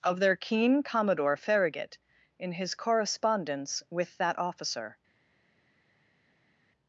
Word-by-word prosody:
Of 180 Hz, 0 st, +1 dB
their 195 Hz, -1 st, +5 dB
keen 235 Hz, +8 st, +3 dB
Commodore 185 Hz, -, +1 dB
Farragut 195 Hz, -9 st, 0 dB, 0.4 s
in 180 Hz, -1 st, -6 dB
his 180 Hz, 0 st, -3 dB
correspondence 210 Hz, -10 st, 0 dB
with 175 Hz, 0 st, -4 dB
that 170 Hz, -1 st, 0 dB
officer. 175 Hz, -1 st, -4 dB
185 Hz, 95 wpm, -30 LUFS, 170-220 Hz, 0.4 s, their